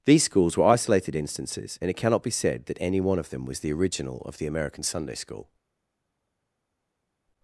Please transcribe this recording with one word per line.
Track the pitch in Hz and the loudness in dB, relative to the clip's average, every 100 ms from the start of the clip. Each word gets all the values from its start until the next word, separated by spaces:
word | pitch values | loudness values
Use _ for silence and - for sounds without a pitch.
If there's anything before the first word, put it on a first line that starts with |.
These | - 151 | 8 6
schools | - 98 85 - | 6 2 2 4
were | |
isolated | 90 120 - 98 - | 6 6 4 2 2
instances, | 76 73 - 65 - - - | -4 -4 -8 -8 -10 -12 -6
and | 87 | -4
it | 90 | -2
cannot | 113 107 | 0 0
be | 120 | 0
said | - 87 62 65 | -2 -2 -2 -8
that | - | -4
any | 90 95 | -2 0
one | 92 92 | 2 0
of | 73 | -2
them | 65 65 | -10 -8
was | 67 | -6
the | 78 | -4
original | 76 92 - 67 64 | 0 0 -2 -6 -8
of | - 69 | -12 -8
the | 76 | -4
American | 80 73 - | -2 -4 -4
Sunday | 73 90 71 57 | -6 -6 -8 -10
school. | - 50 - _ _ _ _ _ _ _ _ _ _ _ _ _ _ _ _ _ _ _ | -12 -14 -16 _ _ _ _ _ _ _ _ _ _ _ _ _ _ _ _ _ _ _